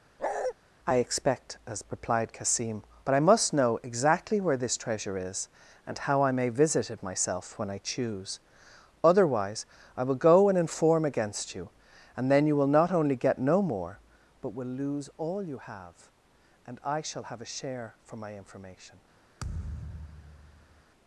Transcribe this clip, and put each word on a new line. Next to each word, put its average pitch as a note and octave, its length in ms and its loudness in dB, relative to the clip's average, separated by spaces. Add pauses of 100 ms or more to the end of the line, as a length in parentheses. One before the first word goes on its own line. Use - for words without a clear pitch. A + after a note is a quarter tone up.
(840)
"I B2+ 120 2
expect - 680 0
as," - 240 -10
replied A2+ 440 -2
Cassim; A2+ 520 -4 (200)
"but C3+ 100 2
I C#3 60 6
must G3+ 320 4
know B2 300 2
exactly D3 560 0
where E3+ 180 0
this B2 200 -4
treasure G#2+ 400 -6
is, F#2 320 -8 (360)
and - 140 -10
how C#3 240 2
I C3+ 80 4
may B2+ 200 0
visit C#3 380 2
it A2 140 -10
myself F#2 560 -6
when G#2 100 -4
I G2 100 -8
choose; G#2+ 600 -6 (640)
otherwise, C#3 640 2 (300)
I B2+ 80 -2
will C3+ 100 0
go F3 340 8
and F#3+ 80 2
inform D#3+ 480 2
against A2 480 -4
you, F2+ 200 -12 (420)
and C3 160 -2
then C#3+ 160 6
you D3+ 80 4
will C#3 160 4
not E3 220 4
only D3 240 2
get C3 240 2
no D3+ 200 4
more, G2 400 -4 (400)
but B2+ 100 -6
will B2+ 220 -8
lose C#3 440 -6
all F3 260 -6
you C#3+ 160 -10
have, F#2+ 540 -18 (520)
and B2 200 -14
I D3+ 160 -2
shall A#2+ 240 -10
have A#2+ 160 -12
a - 120 -12
share B2 500 -10
for - 120 -18
my G#2+ 220 -12
information." F#2+ 640 -20 (2000)